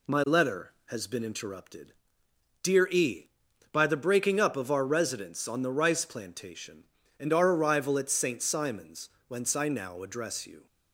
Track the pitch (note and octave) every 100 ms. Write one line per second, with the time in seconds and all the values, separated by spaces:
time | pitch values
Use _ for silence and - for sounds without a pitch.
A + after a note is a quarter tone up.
0 | - C#3+ C#3+ E3 C#3+ F2+ D#2+ _ - A#2+
1 | G2+ A#2+ A2 G#2 G#2+ F#2 - F2 D2 _
2 | _ _ _ _ _ _ - F#3+ F#3 F3+
3 | D3+ F2 - _ _ _ _ D3+ D3+ D3
4 | D3+ G3 G3 G3 G3+ C#3+ B2 C#3+ C3+ D#3
5 | D3+ A#2+ F2+ E2+ - B2 B2+ C3+ E3 E3
6 | - B2 F#2+ E2+ F#2 E2 - D#2 - _
7 | _ _ C#3+ D#3+ F3+ E3+ D3+ D3 C#3 C#3
8 | C3+ - C#3 A#2 - D#3+ C#3+ G#2 D#2+ E2
9 | - _ _ B2 B2 C#3+ D3 B2+ F#2 F2
10 | F#2+ A2+ A2 - - D#2 _ _ _